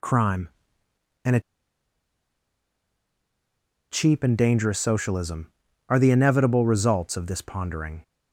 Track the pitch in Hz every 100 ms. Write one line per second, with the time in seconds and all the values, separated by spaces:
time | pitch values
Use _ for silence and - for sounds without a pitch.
0 | - 123 107 92 87 _ _ _ _ _
1 | _ _ 127 123 - _ _ _ _ _
2 | _ _ _ _ _ _ _ _ _ _
3 | _ _ _ _ _ _ _ _ _ -
4 | 160 151 127 117 117 117 107 101 - 110
5 | - 92 85 80 82 _ _ _ _ 131
6 | 131 127 139 135 131 123 117 110 113 98
7 | 85 - 87 92 - 98 90 80 78 80
8 | - _ _